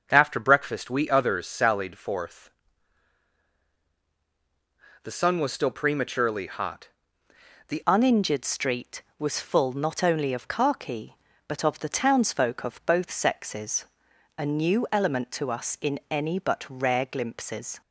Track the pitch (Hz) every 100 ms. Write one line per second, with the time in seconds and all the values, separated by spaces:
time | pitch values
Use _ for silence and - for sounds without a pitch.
0 | _ 139 147 123 110 139 - 107 - 131
1 | 151 135 120 92 - - 117 104 95 87
2 | - 98 85 - - _ _ _ _ _
3 | _ _ _ _ _ _ _ _ _ _
4 | _ _ _ _ _ _ _ _ - -
5 | - - 175 180 139 - 139 - 147 147
6 | 120 - 117 107 87 - 95 80 - _
7 | _ _ _ _ - - _ 156 - 196
8 | 254 226 180 139 - - 139 123 - -
9 | _ _ 151 - - 170 131 131 156 -
10 | 180 160 139 123 - - 269 - - 117
11 | 127 _ _ _ - 151 156 - 151 -
12 | 269 269 233 - 123 - 123 - - 175
13 | 180 - 139 - - 110 107 - - _
14 | _ _ _ - 147 151 160 214 247 208
15 | 190 131 123 - 135 117 - - 147 143
16 | _ 151 151 185 - - - 131 131 127
17 | 135 135 117 - - 110 120 - _